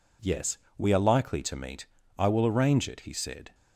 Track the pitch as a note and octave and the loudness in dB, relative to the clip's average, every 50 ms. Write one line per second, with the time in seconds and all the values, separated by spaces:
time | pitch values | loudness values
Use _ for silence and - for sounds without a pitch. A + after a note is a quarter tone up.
0 | _ _ _ _ - F#2+ E2 - - - - _ _ _ _ - G2+ G2+ G2 F#2 | _ _ _ _ -2 -2 -2 -2 -4 -8 -8 _ _ _ _ -2 2 4 4 6
1 | G2+ G#2+ A#2 C3+ - - - D2+ - - - C2+ C2 B1+ C2+ C#2 - _ _ _ | 6 4 4 4 2 -2 -6 -6 -6 -6 -8 -8 -10 -10 -12 -14 -16 _ _ _
2 | _ _ _ - F#2+ G#2 G#2+ A2+ A2+ A#2 G#2+ A#2+ C3 C#3+ C#3+ B2+ - - - - | _ _ _ 0 0 2 2 2 2 2 2 2 2 4 4 2 0 -2 -10 -14
3 | - - - - - - B1+ - - - _ _ _ _ _ | -14 -12 -10 -8 -8 -8 -10 -12 -16 -20 _ _ _ _ _